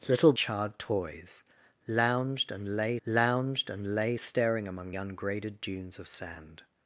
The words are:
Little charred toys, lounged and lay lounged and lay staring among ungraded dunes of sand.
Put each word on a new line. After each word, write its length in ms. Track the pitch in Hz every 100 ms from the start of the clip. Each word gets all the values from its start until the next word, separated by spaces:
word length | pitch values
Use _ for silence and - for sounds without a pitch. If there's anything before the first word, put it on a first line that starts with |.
| -
Little 260 | 127 165
charred 460 | 127 - 104 107 -
toys, 640 | - 104 82 80 90 - _ _ _ _ -
lounged 640 | 113 117 123 131 135 -
and 260 | 98 101 104
lay 200 | 110 120
lounged 640 | - 113 120 123 131 131 -
and 260 | 101 101
lay 200 | 104 110
staring 540 | 120 - - 117 113 101
among 240 | 92 90
ungraded 640 | 95 98 92 101 104 107 104
dunes 360 | - 95 92 -
of 100 | 87
sand. 560 | - 87 82 78 80 - _